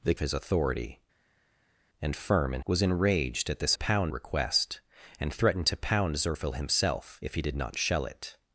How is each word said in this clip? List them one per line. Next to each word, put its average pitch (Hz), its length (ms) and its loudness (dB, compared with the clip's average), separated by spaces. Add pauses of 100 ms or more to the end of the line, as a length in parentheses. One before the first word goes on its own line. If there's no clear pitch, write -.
The 85 160 2
His 71 120 -2
authority, 69 680 -2 (1000)
and 73 160 -2
firm 73 380 2
in 65 120 -4
was 92 160 2
enraged 90 680 2
at 76 100 -4
this - 160 2
pound 98 380 0
request, - 720 -2 (400)
and 76 140 -2
threatened 92 340 2
to - 100 -2
pound 98 380 0
Zirphil 76 400 -2
himself 69 640 -2
if - 140 -6
he 82 60 0
did 73 140 -2
not 65 220 -4
shell 76 280 0
it. - 320 -12 (180)